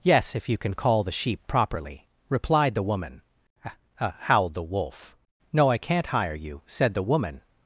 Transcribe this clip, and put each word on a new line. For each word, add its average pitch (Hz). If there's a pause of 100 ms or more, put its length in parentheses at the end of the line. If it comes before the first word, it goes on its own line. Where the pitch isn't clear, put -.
"Yes, 156
if -
you 113
can 98
call 110
the 92
sheep -
properly," 85 (200)
replied 147
the 104
woman. 95 (420)
"Uh, - (300)
uh!" 104 (100)
howled 92
the 87
wolf. 82 (380)
"No, 151
I 120
can't 170
hire 98
you," 76
said 117
the 98
woman. 98 (240)